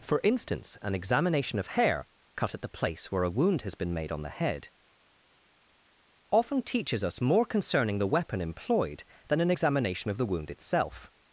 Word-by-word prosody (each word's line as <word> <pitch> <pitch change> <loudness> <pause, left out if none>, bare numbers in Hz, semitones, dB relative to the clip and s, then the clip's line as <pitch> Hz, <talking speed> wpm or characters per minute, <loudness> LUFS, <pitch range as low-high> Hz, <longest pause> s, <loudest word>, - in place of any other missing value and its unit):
For 150 - +1
instance 225 +4 +1
an 100 -2 -3
examination 125 - +1
of 95 - -6
hair - - +3 0.3
cut - - -3
at - - -8
the - - -10
place 80 - -2
where 95 -2 +1
a 90 - 0
wound 165 - +2
has 95 -6 -6
been 85 0 -4
made 80 -2 -4
on 75 - -6
the 75 - -7
head, - - -3 1.6
often 235 +4 +3
teaches 165 - 0
us 85 - 0
'more 200 - +5
concerning 120 - +1
the 100 -1 +1
weapon 165 - 0
employed 80 -3 -2 0.2
than 150 +2 +2
an 175 +1 +4
examination 140 - +1
of 100 - -5
the 125 -4 -1
wound 85 -5 -3
itself. - - -1
115 Hz, 180 wpm, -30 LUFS, -, 1.6 s, more